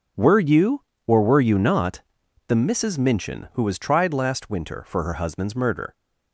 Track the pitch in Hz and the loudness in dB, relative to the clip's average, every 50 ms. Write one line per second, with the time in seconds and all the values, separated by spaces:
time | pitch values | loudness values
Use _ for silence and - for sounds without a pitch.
0 | _ _ _ - 98 143 196 220 180 143 151 156 185 226 285 285 _ _ _ _ | _ _ _ 2 4 4 4 4 4 4 4 4 4 2 -2 -4 _ _ _ _
1 | _ - 113 110 104 107 135 147 127 113 104 98 98 135 196 156 90 92 - - | _ 2 2 4 4 4 4 4 4 4 4 4 4 2 2 0 -2 -4 -6 -10
2 | _ _ _ _ _ _ _ _ _ - 120 113 120 175 240 - - 220 185 139 | _ _ _ _ _ _ _ _ _ -2 0 0 0 0 -2 -2 -4 -4 -4 -2
3 | 123 135 117 92 - - 65 53 - - _ - 117 104 92 - - - 143 165 | 0 0 0 0 -4 -8 -12 -12 -14 -10 _ -4 -2 -2 -4 -6 -4 -2 0 0
4 | 185 180 147 135 131 131 131 - - - 107 90 78 - - - - - - 92 | 0 -2 -2 -2 -4 -4 -4 -6 -8 -6 -6 -6 -6 -8 -12 -14 -14 -6 -6 -4
5 | 80 85 82 82 87 82 78 - 95 104 107 127 127 120 92 - - - _ _ | -4 -4 -4 -4 -6 -6 -4 -6 -6 -6 -4 -4 -4 -4 -4 -4 -8 -12 _ _
6 | _ _ _ _ _ _ | _ _ _ _ _ _